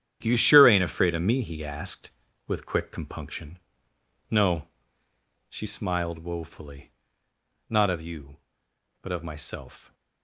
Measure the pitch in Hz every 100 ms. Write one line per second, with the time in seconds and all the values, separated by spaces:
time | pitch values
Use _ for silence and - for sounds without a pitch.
0 | _ _ 110 120 - 147 135 101 87 -
1 | 90 82 90 131 87 78 73 73 92 -
2 | - _ _ _ - 92 - 87 - -
3 | 73 - 71 - 76 87 _ _ _ _
4 | _ _ _ 110 98 85 - _ _ _
5 | _ _ _ _ _ - 107 - 98 87
6 | 85 82 82 85 80 - 73 71 - _
7 | _ _ _ _ _ _ _ 110 101 85
8 | 85 80 69 69 _ _ _ _ _ _
9 | 95 87 78 76 - 80 65 - - _
10 | _ _